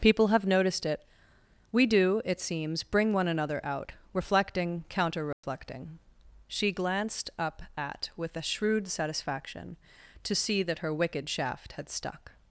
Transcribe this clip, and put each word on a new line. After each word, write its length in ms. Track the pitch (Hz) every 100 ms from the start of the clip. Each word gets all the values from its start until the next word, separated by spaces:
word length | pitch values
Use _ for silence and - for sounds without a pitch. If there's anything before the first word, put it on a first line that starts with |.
People 260 | 220 214 214
have 200 | 220 196
noticed 380 | 190 185 -
it 140 | 156 151 - - _ _ _ _ _
we 120 | 226
do, 360 | 247 214 185 214
it 160 | - 180
seems, 420 | - 165 156 160
bring 300 | - 208 220
one 160 | 202 180
another 320 | 160 151 147
out, 300 | - 139 - - -
reflecting, 720 | 185 - 196 196 185 175 175 -
counter 340 | - 170 165
reflecting." 760 | 151 143 - 131 - 127 156 160 - - - - -
She 240 | - 208
glanced 580 | 190 180 190 214 - - -
up 240 | 160 - - -
at 320 | 143 - - -
with 180 | 165
a 60 | 165
shrewd 480 | 156 - 214 220 190
satisfaction 880 | - 156 156 - - - - - - - - - -
to 120 | -
see 280 | 202 - 202
that 160 | 175 160
her 120 | 160
wicked 380 | 156 170 147 147
shaft 440 | - 131 - -
had 140 | - 143
stuck. 440 | - - - - - _